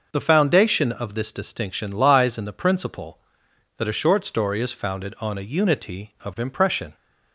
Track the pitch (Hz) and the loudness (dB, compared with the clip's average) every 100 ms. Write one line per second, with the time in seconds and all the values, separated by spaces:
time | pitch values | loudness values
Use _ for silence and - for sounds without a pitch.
0 | _ 147 - 156 143 175 220 - 131 110 | _ -4 4 4 6 4 4 2 0 -2
1 | 113 107 107 - - - 101 - 104 101 | -4 -4 -4 -6 -10 -6 -6 -4 -6 2
2 | 135 135 127 113 104 - 180 185 - - | 6 6 4 -2 -8 -2 0 0 -4 -8
3 | 82 - _ _ _ _ _ _ 107 104 | -12 -14 _ _ _ _ _ _ -4 0
4 | 156 196 - 117 101 104 123 - 101 95 | 2 2 0 -2 0 0 -4 -4 -6 -4
5 | 98 - 107 101 101 151 202 - - 92 | -8 -6 -6 -6 -6 -2 2 0 -2 -10
6 | 104 _ 104 95 127 - 190 - 76 - | -10 _ -10 -6 -8 0 0 0 -8 -16
7 | _ _ _ | _ _ _